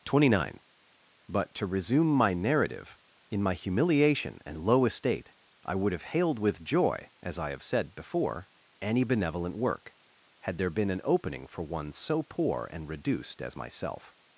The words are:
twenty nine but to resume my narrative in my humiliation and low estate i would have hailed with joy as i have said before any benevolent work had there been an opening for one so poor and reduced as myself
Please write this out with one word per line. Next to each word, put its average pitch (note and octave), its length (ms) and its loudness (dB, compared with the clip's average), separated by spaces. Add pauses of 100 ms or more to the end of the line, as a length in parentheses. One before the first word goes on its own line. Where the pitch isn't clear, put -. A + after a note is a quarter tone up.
twenty C3+ 320 6
nine G1+ 220 -2 (680)
but F#2 260 0
to G#2+ 100 -2
resume G2 420 2
my B2 260 4
narrative F2+ 640 0 (320)
in G2+ 140 0
my F#2+ 100 2
humiliation C#3+ 920 2
and D2+ 100 -8
low A#2 280 6
estate - 480 -2 (300)
i F2+ 120 -4
would F#2+ 160 2
have E2+ 240 -6
hailed E3 240 0
with G2+ 240 0
joy B2+ 480 0 (100)
as D#2+ 160 -6
i D2+ 140 -4
have C2+ 100 -8
said F#2 320 -2
before F#2 560 -4 (320)
any A2+ 220 2
benevolent F2 540 0
work A2 360 -4 (460)
had F2+ 180 -6
there F#2 140 0
been G2+ 180 0
an F#2 140 -2
opening D#2 420 0
for - 160 -10
one D2+ 300 -6
so D#3 320 -2
poor D#2 480 -2
and D#2 180 -8
reduced D#2 540 -4
as B1 160 -8
myself A#1+ 580 -8 (220)